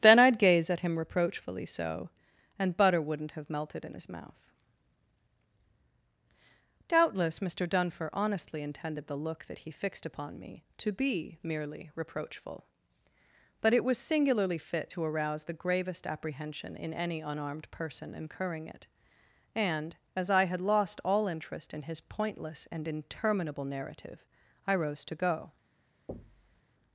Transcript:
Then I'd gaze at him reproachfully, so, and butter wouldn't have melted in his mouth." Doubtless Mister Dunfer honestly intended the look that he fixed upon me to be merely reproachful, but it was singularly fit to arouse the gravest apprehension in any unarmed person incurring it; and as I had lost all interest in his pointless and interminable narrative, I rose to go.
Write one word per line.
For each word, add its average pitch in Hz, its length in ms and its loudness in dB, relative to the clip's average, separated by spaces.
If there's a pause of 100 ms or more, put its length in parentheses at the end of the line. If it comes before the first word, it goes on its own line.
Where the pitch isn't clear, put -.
Then 220 160 12
I'd 247 220 8
gaze 175 300 8
at 175 100 2
him 170 180 0
reproachfully, - 680 -2
so, - 440 -4 (480)
and 185 200 0
butter 185 240 4
wouldn't 151 320 -4
have 151 160 -10
melted 151 360 -6
in - 80 -12
his - 160 -12
mouth." - 400 -14 (2500)
Doubtless 202 540 4
Mister 180 260 -2
Dunfer 175 440 0
honestly 196 520 -2
intended 147 440 -6
the 147 80 -4
look 156 300 -6
that - 140 -12
he - 120 -12
fixed - 340 -6
upon 147 340 -10
me - 260 -14 (140)
to 214 120 -2
be 196 500 -2
merely 156 540 -6
reproachful, - 720 -8 (960)
but 220 120 6
it 208 120 4
was 247 120 4
singularly 240 600 2
fit - 340 -4
to 165 140 -4
arouse 151 400 -2
the 165 100 -8
gravest 180 540 -2
apprehension 151 680 -6
in 160 160 -6
any 170 280 -4
unarmed 151 500 -6
person 156 460 -8
incurring 160 520 -6
it; - 200 -16 (680)
and 165 440 -2 (180)
as 185 160 0
I 190 140 6
had 175 160 -2
lost 208 440 2
all 202 220 2
interest - 460 -6
in 151 100 -8
his 160 180 -8
pointless - 680 -6
and 160 160 -4
interminable 156 800 -2
narrative, - 580 -10 (420)
I 196 100 2
rose 151 300 -2
to 165 100 -6
go. 165 360 -2 (1400)